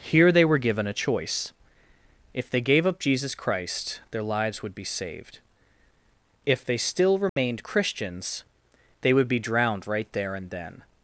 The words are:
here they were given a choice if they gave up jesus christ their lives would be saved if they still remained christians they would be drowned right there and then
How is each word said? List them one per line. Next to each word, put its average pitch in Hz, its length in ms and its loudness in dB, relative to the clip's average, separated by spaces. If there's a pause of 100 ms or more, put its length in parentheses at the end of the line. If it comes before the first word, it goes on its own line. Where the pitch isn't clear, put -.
here 170 300 6
they 170 120 6
were 156 140 4
given 110 300 0
a 101 60 -4
choice - 600 -4 (800)
if - 160 -6
they 127 100 0
gave 139 280 4
up 185 120 -2
jesus 135 360 0
christ - 720 -4
their 110 140 -4
lives 107 400 -2
would 104 100 -8
be 101 100 -12
saved 82 540 -10 (1040)
if 135 220 0
they 123 120 -2
still 190 420 2
remained 131 460 -2
christians - 800 -4 (580)
they 131 100 4
would 131 160 6
be 120 120 0
drowned 110 460 0
right 107 280 -2
there 98 200 -2
and 95 160 -10
then 90 340 -10 (200)